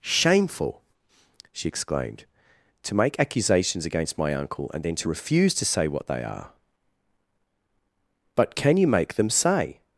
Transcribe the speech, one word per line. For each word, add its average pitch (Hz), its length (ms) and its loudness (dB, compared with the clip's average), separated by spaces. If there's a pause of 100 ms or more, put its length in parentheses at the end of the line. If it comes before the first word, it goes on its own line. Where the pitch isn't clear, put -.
"Shameful!" - 800 0 (720)
she - 140 -8
exclaimed. 64 580 -6 (580)
"To - 120 -6
make 113 240 2
accusations 92 680 2
against 82 320 -4
my 73 160 -2
uncle, 71 400 -6
and 78 100 -8
then 82 120 -4
to 82 140 -6
refuse 160 480 0
to - 100 -4
say 80 240 0
what 71 180 -6
they 62 160 -4
are! 50 300 -10 (1800)
But - 200 2
can 147 220 4
you 190 100 4
make 98 280 2
them 107 140 2
say?" 139 520 0 (160)